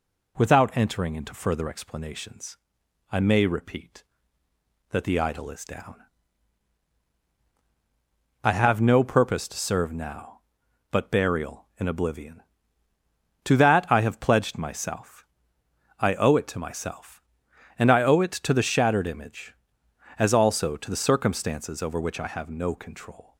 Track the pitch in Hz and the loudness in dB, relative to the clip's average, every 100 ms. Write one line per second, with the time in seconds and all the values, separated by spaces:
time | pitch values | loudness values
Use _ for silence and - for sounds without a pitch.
0 | _ _ _ - 117 139 127 127 107 - | _ _ _ -2 4 6 4 0 -2 -2
1 | 85 78 73 - 98 80 80 - - 80 | -6 -6 -12 -6 -4 -2 -4 -8 -12 -12
2 | 78 71 - - - - _ _ _ _ | -10 -12 -16 -16 -18 -20 _ _ _ _
3 | _ 98 98 107 101 82 - - - - | _ 0 4 4 2 -2 -8 -14 -14 -20
4 | _ _ _ _ _ _ _ _ _ 95 | _ _ _ _ _ _ _ _ _ -6
5 | - 87 80 78 71 76 - - - - | -2 -2 -2 -6 -12 -14 -14 -14 -16 -20
6 | _ _ _ _ _ _ _ _ _ _ | _ _ _ _ _ _ _ _ _ _
7 | _ _ _ _ _ _ _ _ _ _ | _ _ _ _ _ _ _ _ _ _
8 | _ _ _ _ 107 95 120 110 117 127 | _ _ _ _ -2 4 4 6 6 6
9 | 127 131 123 90 - - - 95 82 80 | 4 2 2 -2 -6 -8 -2 -2 -2 -4
10 | 76 71 - - _ _ _ _ _ - | -8 -10 -16 -20 _ _ _ _ _ -4
11 | - 98 95 82 73 71 _ _ 92 85 | 0 0 2 0 -4 -10 _ _ -4 -2
12 | 85 78 76 82 _ _ _ _ _ _ | -4 -6 -16 -20 _ _ _ _ _ _
13 | _ _ _ _ - 131 143 165 - 110 | _ _ _ _ 0 6 6 6 4 2
14 | 113 - - 113 101 - 78 - - - | 2 -2 2 2 2 -8 -8 -8 -8 -10
15 | - - _ _ _ _ _ _ _ _ | -14 -20 _ _ _ _ _ _ _ _
16 | 98 95 113 147 - 90 80 - - - | -2 2 2 2 -2 -10 -10 -10 -12 -12
17 | - - _ _ _ _ - - 120 123 | -20 -20 _ _ _ _ -20 2 4 6
18 | 123 160 185 - - 131 110 - 117 107 | 6 4 2 -4 0 0 2 2 2 0
19 | 87 76 71 - - _ _ _ _ _ | -2 -8 -14 -16 -20 _ _ _ _ _
20 | - - 107 113 92 - 80 73 - 98 | -20 -2 2 4 4 2 -4 -6 -8 -2
21 | - 135 113 90 - 76 - 76 85 82 | 0 2 0 -2 -6 -6 -8 -8 -4 -4
22 | 80 - 82 - 80 80 87 80 - - | -4 -6 -8 -8 -10 -6 -4 -6 -12 -16
23 | - - - | -18 -20 -20